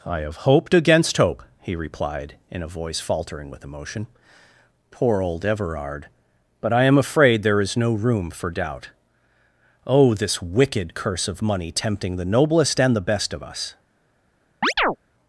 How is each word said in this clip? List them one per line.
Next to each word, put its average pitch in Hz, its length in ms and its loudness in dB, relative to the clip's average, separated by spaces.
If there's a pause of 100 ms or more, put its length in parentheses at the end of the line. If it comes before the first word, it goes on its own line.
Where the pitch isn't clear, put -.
"I 85 160 -4
have 76 260 -4
hoped 143 260 4
against 165 460 4
hope," 98 260 2 (160)
he 92 160 -6
replied, 76 600 -6 (140)
in 90 120 -8
a 82 140 -10
voice 82 240 -8
faltering 78 500 -6
with - 140 -16
emotion. 87 420 -10 (840)
"Poor 113 300 0
old 87 240 -2
Everard! 80 640 -4 (540)
But 113 100 0
I 120 120 4
am 135 140 6
afraid 123 440 4
there 104 180 4
is 98 160 -2
no 117 160 0
room 104 380 0
for - 200 -8
doubt. 82 420 -8 (920)
Oh, 131 280 6
this - 280 -4
wicked 95 520 0
curse - 340 -4
of 95 140 -8
money 95 280 -2
tempting 98 460 -4
the 90 80 -6
noblest 143 560 2
and 127 160 4
the 98 80 -2
best 101 300 -2
of 71 80 -12
us." - 320 -12 (1500)